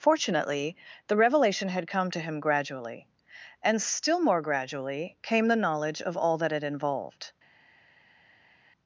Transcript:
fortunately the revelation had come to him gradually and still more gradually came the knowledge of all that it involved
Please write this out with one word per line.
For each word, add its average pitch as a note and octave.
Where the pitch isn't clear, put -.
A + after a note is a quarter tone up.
fortunately D3+
the G#3
revelation A3
had F3+
come F#3
to F3
him D#3+
gradually C#3+
and G#3+
still -
more G3
gradually C#3
came A3+
the A3+
knowledge D#3
of F3
all E3
that D#3
it D3
involved C#3+